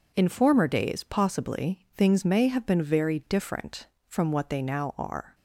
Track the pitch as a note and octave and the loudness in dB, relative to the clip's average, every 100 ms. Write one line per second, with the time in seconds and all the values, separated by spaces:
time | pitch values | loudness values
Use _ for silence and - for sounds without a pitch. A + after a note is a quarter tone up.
0 | _ - F3+ - C4 C#4 D#3 C3+ G2+ - | _ 0 0 4 4 4 4 0 -2 -6
1 | - - G3 - - - D#3 F#3+ _ - | -6 -2 -2 -2 -6 -4 -4 -6 _ 0
2 | F#3+ F#3+ F3 G3 B3+ B3+ A3 F3 D3+ D#3 | 4 4 2 2 2 0 0 0 2 0
3 | D#3+ D#3 _ G3 - - - - - _ | 0 -2 _ -4 -4 -10 -10 -16 -18 _
4 | _ - D#3+ D3 C#3+ C#3 C3 C#3+ C#3+ - | _ -2 0 0 -2 -4 -4 -4 -6 -6
5 | - - - _ | -8 -8 -12 _